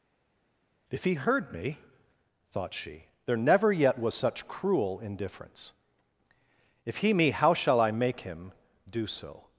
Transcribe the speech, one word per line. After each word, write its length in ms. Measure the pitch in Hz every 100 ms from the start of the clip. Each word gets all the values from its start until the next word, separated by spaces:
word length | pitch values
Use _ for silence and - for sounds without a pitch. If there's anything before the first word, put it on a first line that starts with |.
| _ _ _ _ _ _ _ _ _
If 120 | 131
he 120 | 185
heard 360 | 160 139 269 165
me," 280 | 82 113 156 - _ _ _ _ _ _
thought 200 | 101 90
she, 340 | - - 78 - _
"there 100 | -
never 380 | 117 123 190 214
yet 260 | 185 135 127
was 160 | 113
such 340 | - 120 - -
cruel 540 | - 190 175 101 95
indifference. 720 | 110 98 98 - - - - _ _ _ _ _ _ _ _ _ _ _
If 140 | - -
he 160 | 208
me, 160 | 190 160
how 240 | 113 151
shall 260 | 170 - 123
I 100 | 110
make 300 | 110 123 -
him 320 | 98 82 90 - _ _ -
do 200 | 113 107
so?" 420 | - 78 - _